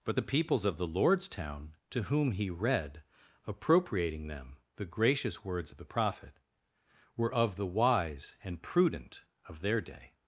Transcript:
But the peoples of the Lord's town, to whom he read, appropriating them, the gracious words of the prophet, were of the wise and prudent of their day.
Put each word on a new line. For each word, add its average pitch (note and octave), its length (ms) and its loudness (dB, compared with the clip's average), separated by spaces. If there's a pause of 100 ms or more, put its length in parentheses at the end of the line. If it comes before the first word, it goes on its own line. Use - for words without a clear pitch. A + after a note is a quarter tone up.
But A2 140 0
the A#2+ 80 2
peoples C3+ 420 0
of E2+ 140 2
the F2 80 0
Lord's B2+ 420 2
town, D2+ 480 -8 (140)
to A#2 120 0
whom C#3 300 2
he F#2+ 180 0
read, E2+ 520 -2 (440)
appropriating F2+ 800 2
them, C2+ 320 -10 (180)
the G#2 80 -4
gracious A2 600 0
words F2+ 260 -4
of D2 60 -18
the D#2 80 -14
prophet, G2+ 540 -2 (760)
were A#2 160 0
of A2+ 240 2
the G2 100 -2
wise F2+ 800 0
and F2+ 180 -6
prudent - 600 0 (240)
of D#2 120 -12
their G#2 200 0
day. - 320 -16 (160)